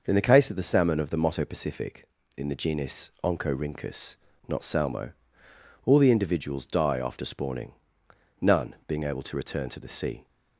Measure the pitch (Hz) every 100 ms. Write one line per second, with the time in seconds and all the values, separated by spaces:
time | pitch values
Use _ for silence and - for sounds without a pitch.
0 | - 101 110 135 - 92 87 101 87 78
1 | 73 80 80 80 71 - 78 - 50 -
2 | _ _ _ - 71 69 85 76 69 -
3 | - _ 85 85 - 67 73 76 - -
4 | - - _ _ - - - 82 71 55
5 | 55 - _ _ - - - _ - 143
6 | 139 113 90 85 73 69 - 87 76 65
7 | 64 - 76 - 69 64 53 _ _ _
8 | _ - _ _ 95 85 57 - - 76
9 | 73 67 - 69 - 76 65 - - -
10 | 64 55 _ _ _